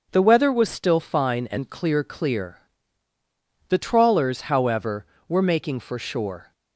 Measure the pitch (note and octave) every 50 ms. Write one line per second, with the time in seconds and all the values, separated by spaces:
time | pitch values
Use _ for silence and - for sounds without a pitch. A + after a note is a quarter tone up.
0 | _ _ - F#3 F#3+ G#3+ A#3 A#3+ C#4+ C#4+ C4 A#3 A3+ - - - - F#3 E3 E3
1 | - - - D3+ C3+ B2+ A#2+ A#2+ B2 A2+ - - C3+ _ - - - E3 D3+ D3
2 | C#3+ - - - E3+ C#3+ B2 G#2 F#2 F2 - _ _ _ _ _ _ _ _ _
3 | _ _ _ _ _ _ _ _ _ _ _ _ _ _ F3+ F#3 - - - A3+
4 | A#3 A#3 A3 E3+ C3+ B2+ B2+ - - - D3 C3 B2+ B2 A2+ A2 - A2+ G#2 G#2
5 | - _ _ _ _ _ E3 F#3 F#3+ F#3 E3+ D#3 - D#3 C3+ A#2+ - - B2+ A#2
6 | - - - B2 G#2+ G2 F#2 F2 - _ _ _ _ _ _